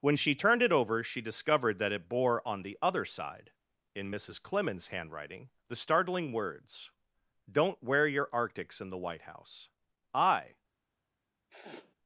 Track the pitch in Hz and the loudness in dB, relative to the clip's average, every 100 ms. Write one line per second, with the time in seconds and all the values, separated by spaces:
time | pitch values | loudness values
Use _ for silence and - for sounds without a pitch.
0 | 143 147 156 139 202 240 240 156 110 113 | 4 4 2 4 4 4 6 4 4 0
1 | 113 127 113 - - 151 120 95 104 101 | -2 -6 -6 -6 2 4 4 2 0 0
2 | 85 123 127 117 120 98 95 - 175 180 | -2 0 2 2 0 -6 -6 -2 0 0
3 | 95 - 73 95 - _ _ _ _ 101 | -4 -8 -10 -10 -20 _ _ _ _ -10
4 | 98 104 - 104 - 196 170 92 - 95 | -6 -8 -8 -14 -4 -2 -2 -4 -8 -8
5 | 80 78 73 90 131 _ _ 98 - 160 | -8 -12 -12 -14 -18 _ _ -10 0 2
6 | 180 185 156 113 98 71 - - - _ | 2 -2 -2 -2 -4 -6 -18 -20 -20 _
7 | _ _ _ _ - 120 180 - 120 139 | _ _ _ _ -2 2 2 0 0 4
8 | 151 139 - 120 117 - 87 - 95 92 | 4 2 -2 -2 -2 -4 -10 -10 -8 -6
9 | 90 82 - 78 - - - _ _ _ | -6 -8 -14 -20 -20 -20 -20 _ _ _
10 | _ 131 180 120 64 _ _ _ _ _ | _ 2 4 2 -2 _ _ _ _ _
11 | _ _ _ _ _ - 214 - _ _ | _ _ _ _ _ -20 -16 -18 _ _